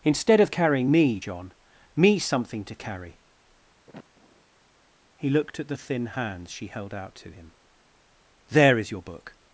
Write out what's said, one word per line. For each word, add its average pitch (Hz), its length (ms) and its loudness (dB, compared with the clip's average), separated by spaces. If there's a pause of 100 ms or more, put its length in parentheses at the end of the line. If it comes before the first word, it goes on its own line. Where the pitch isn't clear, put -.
"Instead 208 360 4
of 196 120 4
carrying 143 400 2
me, 143 300 4
John, 92 360 -12 (420)
me 190 240 6
something 120 460 -4
to 110 100 -14
carry." 90 440 -14 (2000)
He 143 140 -4
looked 147 300 0
at 147 100 -10
the 139 80 -8
thin 120 300 -6
hands 101 440 -10
she - 160 -14
held 101 260 -12
out 95 220 -12
to - 160 -20
him. 85 260 -20 (960)
"There 139 280 6
is 107 140 -6
your 95 100 -10
book." - 360 -18 (160)